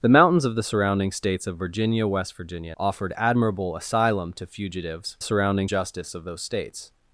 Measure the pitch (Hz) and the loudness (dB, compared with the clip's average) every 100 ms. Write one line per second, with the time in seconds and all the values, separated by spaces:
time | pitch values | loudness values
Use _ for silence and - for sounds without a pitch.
0 | 120 139 175 175 135 110 107 107 98 101 | 8 8 8 6 2 -2 0 2 2 2
1 | 98 - 98 92 - 85 92 92 110 113 | 0 -2 -2 -2 -4 -6 -6 -2 0 2
2 | 107 95 92 - 85 87 82 80 98 - | 0 0 -4 -10 -12 -10 -10 -2 -2 -2
3 | 95 - 113 120 110 98 92 80 - 113 | -6 0 2 4 2 0 -4 -6 -2 2
4 | 113 101 87 - 90 - 101 90 82 80 | 2 2 -4 -10 -14 -8 -8 -6 -8 -8
5 | - - - 104 98 98 95 98 90 92 | -12 -12 -2 2 2 2 2 -2 -4 -8
6 | 85 87 85 85 - 107 76 - - _ | -10 -10 -10 -10 -6 -6 -6 -12 -20 _
7 | _ | _